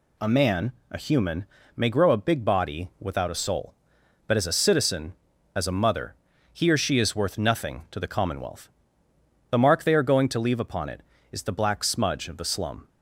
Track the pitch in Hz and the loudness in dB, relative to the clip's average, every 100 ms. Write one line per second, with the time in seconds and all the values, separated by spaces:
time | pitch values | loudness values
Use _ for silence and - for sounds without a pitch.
0 | _ _ 107 127 135 90 113 - _ - | _ _ 0 4 4 2 -2 -6 _ -12
1 | - 151 92 80 101 - - - 117 120 | 0 0 2 -4 -8 -20 -16 -2 0 4
2 | 175 113 131 160 110 95 85 76 92 _ | 4 4 0 0 2 2 0 -6 -10 _
3 | 104 95 87 85 - 85 - _ _ _ | -6 -2 -2 -4 -4 -4 -6 _ _ _
4 | _ _ - 107 87 - - 180 - 87 | _ _ 0 0 0 0 2 2 2 -4
5 | 78 - _ _ _ 101 90 92 110 101 | -8 -14 _ _ _ -4 -2 0 0 0
6 | 62 - _ _ _ - 170 151 - 131 | -8 -14 _ _ _ -2 2 2 2 2
7 | 107 107 98 - 110 113 76 64 - 101 | 2 0 -2 0 0 0 -4 -10 -12 -8
8 | 90 - 90 69 60 - - _ _ _ | -4 0 -2 -2 -10 -14 -20 _ _ _
9 | _ _ _ _ _ 120 131 165 - 156 | _ _ _ _ _ 4 4 4 4 2
10 | 135 135 135 117 117 120 113 90 71 57 | 4 2 2 0 -2 -2 -4 -6 -6 -10
11 | _ _ _ 101 - 95 104 101 - - | _ _ _ -8 -6 -2 0 0 -2 0
12 | 98 73 - 78 85 - 78 60 - _ | 0 -2 -8 -8 -6 -4 -6 -8 -18 _